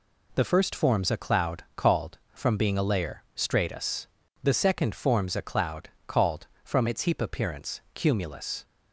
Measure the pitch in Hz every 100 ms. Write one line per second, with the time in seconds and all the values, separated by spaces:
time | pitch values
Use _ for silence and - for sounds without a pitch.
0 | _ _ _ - 127 180 196 - 143 107
1 | 92 117 - 104 85 85 - - 113 85
2 | 80 - _ - 123 104 107 98 98 98
3 | 80 - _ - - 110 85 82 - -
4 | - _ _ _ 135 127 196 - 117 -
5 | 143 113 95 - - - 82 80 - _
6 | - - 92 78 - _ - 135 117 120
7 | - - 110 - 101 73 - - _ -
8 | 160 110 82 67 - - - _ _